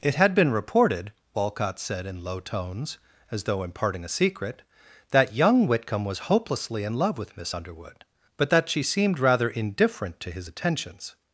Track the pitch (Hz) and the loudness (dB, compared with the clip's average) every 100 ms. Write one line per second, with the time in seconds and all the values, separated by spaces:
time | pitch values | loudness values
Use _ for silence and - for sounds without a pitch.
0 | 143 139 196 185 160 110 - 226 233 90 | 0 4 4 6 4 2 2 4 4 2
1 | 101 _ _ 107 101 - 101 - - 98 | -6 _ _ -2 -2 0 -4 -4 -6 -6
2 | 92 90 90 92 - 104 90 95 151 - | -6 -8 -6 -8 -6 -6 -6 -8 -10 -12
3 | _ _ _ 110 107 98 90 - 107 90 | _ _ _ -6 -2 -2 -4 -2 -2 -2
4 | 87 - 95 190 101 - _ _ _ - | -8 0 0 0 -8 -8 _ _ _ -20
5 | _ 139 123 110 175 254 175 117 - 104 | _ 4 4 4 4 6 4 2 0 -4
6 | 101 98 - 208 - 135 - 113 104 117 | -2 -6 2 2 2 -6 -4 -6 -4 -2
7 | 190 135 101 - 85 87 85 82 85 - | -2 -2 -8 -10 -8 -8 -10 -14 -16 -20
8 | - _ _ - 143 170 165 156 135 - | -20 _ _ -4 4 4 2 -4 -2 0
9 | 202 156 131 123 117 117 107 101 226 - | 0 4 4 4 2 -2 -4 2 0 2
10 | 92 - - 85 90 - 175 156 - - | -8 -8 -10 -10 -12 -4 -4 -2 -6 -12
11 | - _ _ | -18 _ _